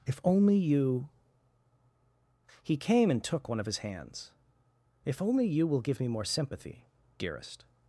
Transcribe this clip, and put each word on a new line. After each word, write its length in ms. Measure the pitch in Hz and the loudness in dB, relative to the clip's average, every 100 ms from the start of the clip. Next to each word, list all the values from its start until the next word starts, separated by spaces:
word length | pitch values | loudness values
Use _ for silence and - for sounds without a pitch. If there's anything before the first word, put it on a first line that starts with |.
If 140 | - - | -6 -2
only 340 | 180 190 202 202 | 2 4 6 4
you' 520 | 165 143 135 127 143 _ _ _ _ _ _ _ _ _ _ _ _ _ _ - | 4 2 2 0 -4 _ _ _ _ _ _ _ _ _ _ _ _ _ _ -16
He 140 | - 147 | -4 -4
came 320 | - 240 220 | 2 4 4
and 140 | 123 | 2
took 260 | - 160 - | -2 -6 -4
one 100 | 113 | -4
of 60 | |
his 140 | 107 104 | -4 -6
hands. 520 | 104 90 69 - - _ _ _ _ _ _ _ | -8 -10 -12 -16 -18 _ _ _ _ _ _ _
'If 160 | - 131 | -6 -2
only 260 | 196 262 233 | 0 2 2
you 180 | 151 | 2
will 160 | 165 143 | 2 0
give 200 | 113 135 | 0 -2
me 80 | 127 | -2
more 160 | 110 | -2
sympathy, 640 | 104 - 139 - - - _ _ _ _ | -2 -2 -4 -6 -12 -16 _ _ _ _
dearest. 460 | 92 65 - - _ _ | -6 -6 -14 -20 _ _